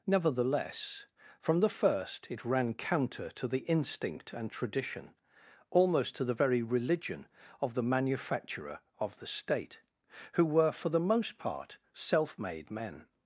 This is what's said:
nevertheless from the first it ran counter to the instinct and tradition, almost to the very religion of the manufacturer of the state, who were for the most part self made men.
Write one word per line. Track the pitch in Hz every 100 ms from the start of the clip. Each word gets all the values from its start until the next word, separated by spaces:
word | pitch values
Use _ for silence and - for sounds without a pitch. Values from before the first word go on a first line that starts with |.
nevertheless | - 190 165 123 123 139 92 - - - - _ - -
from | - 165
the | 208
first | - 190 101 92 - -
it | 113
ran | 117 131 120
counter | 110 - 170 127 - 85
to | - 123
the | 131
instinct | - 165 147 - 101 76 -
and | - 113
tradition, | - 117 135 131 - - _ _ _ - - _
almost | 175 185 160 135
to | -
the | 123
very | 117 135 123
religion | 113 123 123 170 - 76 - _ - -
of | 127
the | 120
manufacturer | 120 131 135 131 - 127 - - 73 73 _ _
of | 104 -
the |
state, | - - - 135 - - _ _ _ - -
who | -
were | 165 160 160
for | - 170
the | 165
most | 175 233 - -
part | - 69 - - _
self | - - 165 156 -
made | 98 80 -
men. | 107 110 78 - _